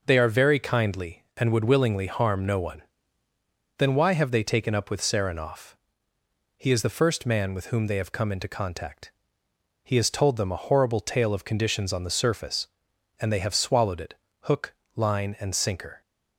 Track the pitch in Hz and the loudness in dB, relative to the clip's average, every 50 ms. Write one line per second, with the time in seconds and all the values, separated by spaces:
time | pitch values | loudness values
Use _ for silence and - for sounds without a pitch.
0 | _ - 135 127 123 117 107 127 135 147 151 131 - - - 120 113 101 92 95 | _ 4 6 6 6 4 4 4 4 4 4 2 0 0 0 2 2 0 -2 -4
1 | 90 82 82 _ _ _ _ - 123 117 110 113 110 113 139 139 131 117 104 98 | -8 -10 -12 _ _ _ _ -2 0 2 2 2 4 4 4 4 4 2 0 0
2 | 95 92 - - 120 110 101 95 95 98 101 95 87 80 80 80 _ _ _ _ | -4 -6 -2 0 0 0 2 0 0 0 0 0 -2 -6 -8 -12 _ _ _ _
3 | _ _ _ _ _ _ _ _ _ _ _ _ _ _ _ - 143 135 131 143 | _ _ _ _ _ _ _ _ _ _ _ _ _ _ _ -2 0 2 2 2
4 | 160 190 185 151 156 127 120 113 104 - - 113 - 113 104 104 101 - 107 98 | 2 2 2 2 0 0 0 -2 0 2 0 0 0 0 -2 -2 -2 -4 -6 -4
5 | - - - 107 98 92 85 82 78 80 - - - - _ _ _ _ _ _ | -4 -2 0 0 -2 -2 -4 -6 -8 -10 -12 -16 -20 -20 _ _ _ _ _ _
6 | _ _ _ _ _ _ _ _ _ _ _ _ - 131 127 113 - 117 - - | _ _ _ _ _ _ _ _ _ _ _ _ 0 0 2 2 0 -2 0 2
7 | 160 165 156 - - 120 113 107 98 95 95 92 - - - 113 110 104 104 98 | 2 2 2 -2 -2 0 0 0 0 -2 -4 -6 -6 -2 -2 -2 0 0 -2 -2
8 | 92 - - - 113 104 98 92 - 92 - - 101 92 90 - - 76 - _ | -4 -4 -4 -4 -2 -2 -2 -4 -6 -8 -6 -6 -6 -6 -4 -8 -10 -10 -12 _
9 | - - _ _ _ _ _ _ _ _ _ _ _ _ _ _ _ - 131 120 | -20 -20 _ _ _ _ _ _ _ _ _ _ _ _ _ _ _ 2 2 2
10 | 110 - - - 147 143 127 107 101 92 90 87 - - 139 139 135 120 117 107 | 2 2 2 2 2 2 2 0 -2 -4 -4 -6 0 2 2 4 4 2 0 -4
11 | - - - 127 117 107 104 95 - - 110 104 110 107 - - 101 92 101 90 | -4 -2 0 0 0 0 0 -4 -4 -4 -2 -2 0 -2 -2 -4 -4 -4 -4 -4
12 | 90 87 - - - 120 101 - 78 69 - - - _ _ _ _ _ _ _ | -4 -4 -2 0 2 0 0 0 -6 -6 -6 -6 -6 _ _ _ _ _ _ _
13 | _ _ _ _ 113 110 107 98 92 104 - - - - 135 120 113 101 90 82 | _ _ _ _ -2 -2 0 0 -2 -2 -2 -2 0 2 2 2 4 2 -2 -6
14 | 82 - - _ _ _ _ _ - - 147 - - - _ _ _ _ _ - | -10 -14 -16 _ _ _ _ _ 0 0 0 0 -2 -14 _ _ _ _ _ -2
15 | 110 107 104 101 101 101 101 - 104 98 90 - - 113 95 - - - - - | 0 0 0 0 -2 -6 -6 -6 -6 -4 -4 -2 -2 -2 -4 -6 -10 -16 -16 -18
16 | _ _ _ _ _ _ _ | _ _ _ _ _ _ _